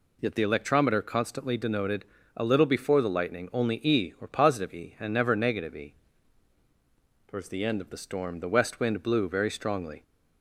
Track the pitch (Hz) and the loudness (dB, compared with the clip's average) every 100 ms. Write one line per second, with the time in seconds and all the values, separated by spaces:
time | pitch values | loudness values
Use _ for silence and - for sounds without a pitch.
0 | _ _ 110 117 104 110 - 143 139 107 | _ _ -4 0 0 0 2 2 4 0
1 | - 117 120 - 131 120 117 104 98 104 | 0 -4 -2 -6 -4 -2 -2 -2 -2 -4
2 | - _ _ - 117 135 151 135 - 143 | -8 _ _ -6 2 6 6 4 4 4
3 | 113 90 87 87 90 123 120 113 151 143 | 4 0 -2 -6 -6 -2 0 0 2 2
4 | 85 - 113 - 151 123 90 85 82 - | 2 -8 -8 2 2 2 -6 -8 -14 -8
5 | 110 113 120 104 117 107 80 78 73 _ | -2 0 2 2 0 -2 -8 -10 -14 _
6 | _ _ _ _ _ _ _ _ _ _ | _ _ _ _ _ _ _ _ _ _
7 | _ _ _ 101 - 95 107 107 85 - | _ _ _ -10 -6 -4 -2 -2 -6 -14
8 | - 95 90 85 87 113 117 - 120 101 | -8 -6 -6 -6 2 2 2 -2 -2 -2
9 | 113 117 92 95 107 - 107 101 82 76 | 0 0 0 0 -2 -2 -4 -4 -6 -12
10 | _ _ _ _ | _ _ _ _